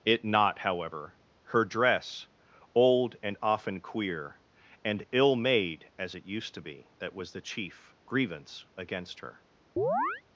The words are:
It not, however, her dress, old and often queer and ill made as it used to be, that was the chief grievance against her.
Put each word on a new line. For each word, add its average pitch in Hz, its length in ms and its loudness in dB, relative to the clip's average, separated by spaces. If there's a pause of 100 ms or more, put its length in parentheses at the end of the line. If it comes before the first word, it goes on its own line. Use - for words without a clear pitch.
It 110 200 4
not, 107 340 4
however, 82 580 -4 (280)
her 113 200 2
dress, 113 640 0 (460)
old 123 480 4
and 101 200 -6
often 107 400 0
queer 85 600 -6 (420)
and 107 280 -2
ill 135 240 6
made 113 540 0 (100)
as 92 160 -8
it 87 100 -14
used 95 300 -8
to 85 80 -12
be, 71 280 -16 (120)
that 87 140 -8
was 92 180 -10
the 90 100 -10
chief - 520 -12 (120)
grievance 92 600 -4 (100)
against 90 440 -8
her. - 220 -16 (960)